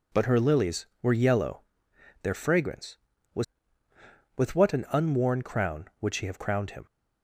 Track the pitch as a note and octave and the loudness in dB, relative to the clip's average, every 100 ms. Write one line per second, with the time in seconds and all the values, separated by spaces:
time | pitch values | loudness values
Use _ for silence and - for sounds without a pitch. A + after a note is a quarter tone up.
0 | _ G#2 A#2+ A#2+ B2 D3 F#2 E2 - _ | _ -2 2 2 4 2 2 -4 -12 _
1 | B2 A#2 B2+ A#2+ C#2 - _ _ _ _ | 0 2 4 4 0 -6 _ _ _ _
2 | - _ G2 F#2 - F3 A#2+ - - - | -20 _ -6 -4 0 0 0 -10 -16 -20
3 | _ _ _ - A#2+ _ _ _ _ _ | _ _ _ -6 -6 _ _ _ _ _
4 | - _ _ - B2+ E3 G3+ C3+ - C#3+ | -20 _ _ -4 -2 2 2 2 -2 -2
5 | D#3+ C3+ B2+ B2+ B2 A2+ F#2+ D2+ - _ | 0 2 2 0 -4 -2 -2 -4 -14 _
6 | G#2 - F#2+ - - G2+ G2+ - - _ | -4 -4 -6 -6 -4 -4 -4 -10 -18 _
7 | _ _ | _ _